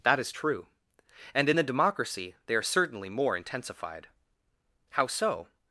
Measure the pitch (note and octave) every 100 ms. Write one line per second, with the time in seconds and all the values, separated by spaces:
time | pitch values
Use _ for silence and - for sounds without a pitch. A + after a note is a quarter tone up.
0 | A#2+ C3+ A#2 - D3+ G#2+ - _ _ _
1 | _ - - C3+ C#3+ D#3+ C#3 B2+ F#3 G3
2 | A#2+ - F2+ - - A2+ - F#3 E3+ A2+
3 | F#2+ G#2+ C#3 F2+ F2+ B2+ A#2+ G2+ E2+ D#2+
4 | - _ _ _ _ _ _ _ _ -
5 | C3 - A3 E2+ E2+ _ _